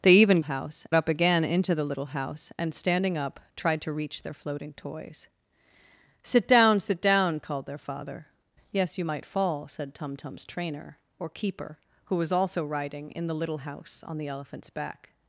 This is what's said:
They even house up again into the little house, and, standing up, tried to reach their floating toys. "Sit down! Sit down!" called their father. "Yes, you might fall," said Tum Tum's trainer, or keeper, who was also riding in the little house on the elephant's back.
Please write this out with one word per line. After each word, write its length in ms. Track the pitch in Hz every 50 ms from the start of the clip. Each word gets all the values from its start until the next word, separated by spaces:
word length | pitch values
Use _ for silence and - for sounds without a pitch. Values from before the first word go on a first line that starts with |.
They 120 | - 196 180
even 280 | 202 220 196 190 170
house 460 | 151 139 139 135 151 156 - - - - 170
up 140 | 160 156 -
again 360 | 156 151 170 180 175 165 160
into 300 | 120 165 180 180 - 175
the 100 | 151 147
little 220 | 143 143 139 135
house, 460 | 135 135 143 135 151 151 156 - - - -
and, 160 | 170 165 156
standing 420 | - - 185 175 180 190 190 175
up, 240 | 156 139 135 - - - _ _
tried 260 | - - 170 160 156
to 100 | - 160
reach 300 | 147 151 151 143 - -
their 120 | - 156 151
floating 400 | - - 151 143 143 143 151 147
toys. 540 | - - 143 139 - - - 156 - - _ _ _ _ _ _ _ _ _ _ _ _ _ _ _ _ _ _ _
"Sit 240 | _ - - 240 -
down! 320 | - 254 240 226 220 214 196
Sit 220 | - - 190 170
down!" 400 | - 196 196 196 190 175 160 151
called 260 | - - 147 139 139
their 120 | - 143 143
father. 480 | - - 135 143 143 151 135 - 151 _ _ _ _ _ _ - _ _
"Yes, 280 | - 196 185 165 - -
you 60 | 175
might 200 | 165 151 139 -
fall," 420 | - - 196 196 180 156 143 147
said 280 | - - - 147 139 -
Tum 220 | - 156 139 139
Tum's 280 | 139 - 139 92 - -
trainer, 540 | - - 180 175 170 147 143 165 - 147 _ _ _ _ _
or 100 | 180 160
keeper, 500 | _ - - 196 185 - 151 - 156 _ _ _ _ _ _
who 120 | _ 190
was 160 | 170 165 156
also 320 | 180 180 190 185 - 180 156
riding 460 | 147 147 143 143 143 147 143 147 151
in 140 | - - 170
the 80 | 165 160
little 240 | 156 165 160 156 147
house 460 | 131 156 143 - 160 - - - -
on 100 | - 160
the 100 | 151 151
elephant's 420 | 143 139 139 143 _ - - - -
back. 440 | _ 151 147 147 - _ - _ _ _ _